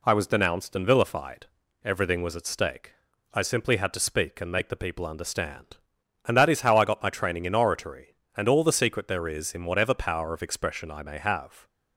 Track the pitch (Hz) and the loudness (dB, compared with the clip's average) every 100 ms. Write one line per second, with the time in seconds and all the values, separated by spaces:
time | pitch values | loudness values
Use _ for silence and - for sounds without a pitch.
0 | - 104 95 107 92 87 - 98 92 131 | 4 2 4 2 2 0 -4 -4 4 4
1 | 98 78 67 62 - _ _ _ 107 95 | 4 -2 -10 -16 -20 _ _ _ -6 -2
2 | 90 87 87 85 - - 90 65 - _ | 0 0 -2 -6 -8 -2 -2 -2 -20 _
3 | _ _ _ 107 92 123 - 110 98 - | _ _ _ -4 -2 -2 0 0 0 -2
4 | - - 78 - 87 90 - - 92 - | -2 0 -2 -4 -4 -4 -4 -6 -8 -6
5 | 82 80 87 - 80 65 - - _ _ | -8 -8 -6 -6 -6 -10 -20 -20 _ _
6 | _ _ - 120 151 147 123 110 104 107 | _ _ 0 4 4 4 6 6 6 0
7 | 101 - 92 85 90 107 113 82 80 65 | -2 -2 -4 -2 -2 2 2 0 -6 -16
8 | 65 _ _ - 104 143 160 - 120 - | -20 _ _ -2 2 4 4 2 0 -2
9 | - 92 82 78 78 87 87 92 113 - | -4 -4 -2 -4 -6 -8 -2 0 2 0
10 | - 82 80 82 85 - 80 - 80 76 | -2 -4 -4 -6 -6 -4 -6 -6 -12 -12
11 | 73 76 104 90 67 - _ _ _ | -12 -6 -2 -2 -6 -20 _ _ _